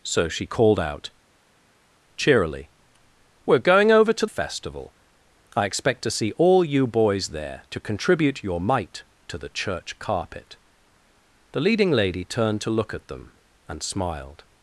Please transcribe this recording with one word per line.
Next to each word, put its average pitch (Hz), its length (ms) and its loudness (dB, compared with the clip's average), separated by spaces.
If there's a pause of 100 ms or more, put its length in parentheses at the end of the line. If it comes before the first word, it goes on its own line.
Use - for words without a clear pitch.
So - 240 0
she 87 200 -6
called 107 320 4
out, 76 320 -6 (1040)
cheerily: 82 540 2 (760)
"We're 156 140 4
going 196 320 4
over 220 220 6
to 220 120 0
festival. - 720 -8 (600)
I 101 120 0
expect 123 360 -2
to 113 80 -2
see 107 280 -2
all 185 260 4
you 139 220 0
boys 107 420 2
there 76 420 -10
to - 100 -10
contribute 151 600 0
your 87 180 -4
mite 104 420 -2 (260)
to - 80 -10
the - 140 -12
church - 480 -8
carpet." - 580 -8 (960)
The 131 80 -4
leading 202 300 2
lady 92 340 0
turned 107 380 -2
to 117 80 -4
look 110 240 -2
at - 140 -12
them, 64 240 -14 (360)
and 80 140 -10
smiled. 76 640 -6 (180)